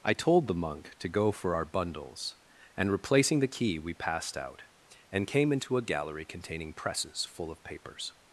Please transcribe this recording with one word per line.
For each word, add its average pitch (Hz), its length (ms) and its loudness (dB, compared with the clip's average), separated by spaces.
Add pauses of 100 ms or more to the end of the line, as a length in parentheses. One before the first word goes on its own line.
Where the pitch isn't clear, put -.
I 107 120 4
told 165 320 6
the 95 80 2
monk 78 420 -4
to - 120 -6
go 104 220 4
for 90 240 0
our 82 120 2
bundles, 78 720 -4 (400)
and 98 120 2
replacing 139 520 4
the 131 80 2
key 92 320 0
we 85 120 -6
passed - 440 -4
out 65 260 -8 (480)
and 98 160 0
came 147 240 2
into 127 260 0
a 123 60 2
gallery 78 420 -4
containing 82 480 -8
presses - 520 -6
full 82 260 -8
of - 140 -14
papers. - 480 -12 (200)